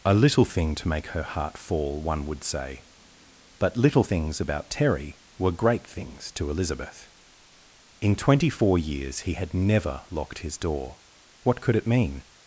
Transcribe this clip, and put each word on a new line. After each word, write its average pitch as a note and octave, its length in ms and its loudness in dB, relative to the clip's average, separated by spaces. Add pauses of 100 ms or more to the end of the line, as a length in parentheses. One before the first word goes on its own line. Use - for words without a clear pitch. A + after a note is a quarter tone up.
A G2 120 4
little B2+ 300 6
thing D#2+ 300 -2
to - 120 -6
make D#2 200 -2
her D#2+ 140 -6
heart D2+ 380 -8
fall, D2+ 420 -4
one D#2 240 -2
would D2+ 180 -8
say, C2+ 380 -8 (760)
but F#2+ 180 0
little B2+ 260 4
things D#2+ 400 -2
about D2 300 -4
Terry D2+ 480 -2 (200)
were F#2 120 2
great A2+ 340 0
things - 480 -14
to D2 180 -4
Elizabeth. D2+ 600 -6 (880)
In G2+ 140 4
twenty C#3 340 4
four G2 300 4
years C#2 420 -4
he F2+ 120 -4
had E2 200 -6
never F#2 500 0 (100)
locked D2+ 260 -6
his D#2 180 -8
door. C#2 420 -4 (440)
What B2 180 2
could A#2+ 140 2
it G#2+ 120 2
mean? G2+ 360 2 (240)